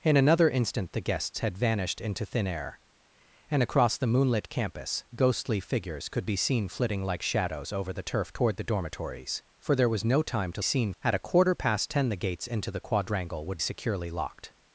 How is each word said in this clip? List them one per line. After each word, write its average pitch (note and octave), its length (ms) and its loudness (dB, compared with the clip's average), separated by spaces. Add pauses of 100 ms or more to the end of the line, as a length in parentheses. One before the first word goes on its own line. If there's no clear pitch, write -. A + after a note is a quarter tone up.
In D3+ 140 6
another D#3 320 6
instant A#2 440 0
the A2 80 -2
guests - 380 -2
had G2 180 -2
vanished G#2 440 0
into G#2+ 240 -2
thin G#2 220 0
air D#2+ 320 -4 (720)
and C#3 80 4
across B2 360 4
the B2+ 100 0
moonlit A#2+ 420 2
campus - 540 -4 (100)
ghostly A#2+ 460 2
figures F2 480 -4
could A2 160 -4
be G2+ 140 -2
seen A2+ 300 0
flitting G#2 360 -2
like F#2 180 -2
shadows F2 500 -2
over F#2+ 200 -4
the F#2+ 120 -6
turf - 280 -2
toward A2 260 2
the G2+ 60 -6
dormitories, D#2+ 760 -4 (160)
for - 160 0
there B2 160 4
was G#2+ 140 0
no B2+ 180 4
time F#2+ 300 -2
to G#2 100 -6
seen. A2+ 400 0
At A#2+ 120 2
a F#2+ 100 -2
quarter F3+ 300 4
past A2 340 0
ten C#3 220 0
the G#2 60 0
gates F2+ 300 -4
into A2+ 240 -2
the F#2 100 -4
Quadrangle F2+ 680 -2
would F2+ 120 -4
securely F#2+ 500 -4
locked. E2 440 -6 (220)